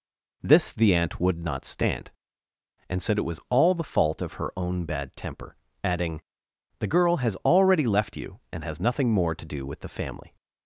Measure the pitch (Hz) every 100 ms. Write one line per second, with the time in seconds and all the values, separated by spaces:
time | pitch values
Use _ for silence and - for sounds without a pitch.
0 | _ _ _ _ 98 170 - - 107 87
1 | 85 - 90 85 82 67 - - 117 62
2 | 50 _ _ _ _ _ _ _ _ 92
3 | - 107 80 82 _ 123 165 170 160 -
4 | 78 80 85 - 85 - 87 90 80 73
5 | 71 - 85 - - - _ _ 92 87
6 | 87 80 _ _ _ _ _ _ 101 170
7 | 175 170 123 95 - 180 190 180 123 98
8 | 107 76 60 92 _ - 80 78 101 -
9 | 123 104 85 80 78 73 67 69 87 -
10 | 73 60 - _ _ _